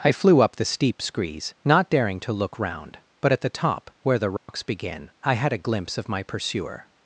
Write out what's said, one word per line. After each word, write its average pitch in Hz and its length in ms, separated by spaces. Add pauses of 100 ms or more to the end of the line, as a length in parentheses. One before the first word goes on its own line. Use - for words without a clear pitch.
I 143 80
flew 170 300
up 110 140
the 110 100
steep - 340
screes, - 540 (100)
not 165 280
daring 107 300
to 117 120
look 101 240
round; 85 400 (240)
but 143 100
at 131 100
the - 100
top, - 400 (100)
where 131 160
the 101 140
rocks - 320
begin, 92 480 (120)
I 135 120
had 127 180
a 117 60
glimpse 104 360
of - 140
my 98 140
pursuer. - 640 (180)